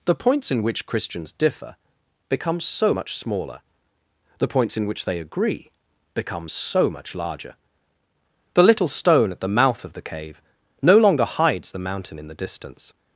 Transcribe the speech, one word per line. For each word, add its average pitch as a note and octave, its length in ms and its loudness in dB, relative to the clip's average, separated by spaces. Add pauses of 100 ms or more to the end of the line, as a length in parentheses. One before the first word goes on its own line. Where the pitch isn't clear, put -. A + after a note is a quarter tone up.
The F3 100 4
points C4+ 340 0
in A#2 140 0
which A2 240 -2
Christians F2 440 -6
differ - 440 -2 (520)
become E3 320 -2
so - 340 0
much - 260 -4
smaller; E2+ 420 -6 (800)
the C#3 80 0
points B2 300 0
in G#2+ 100 -2
which - 180 -6
they F2+ 140 -2
agree E3+ 540 -6 (420)
become F2 360 -6
so D#3 420 -2
much - 240 -12
larger. E2+ 400 -8 (1000)
The F3 100 6
little G3+ 260 6
stone C3 440 4
at - 80 -10
the G2+ 160 0
mouth B2+ 300 2
of D#2+ 80 -14
the - 80 -10
cave D#2 400 -10 (400)
no F#3 160 8
longer F3 260 4
hides C#3 480 -2
the F#2+ 60 -8
mountain F#2 400 -6
in D2+ 100 -12
the D#2+ 120 -12
distance. - 520 -10 (240)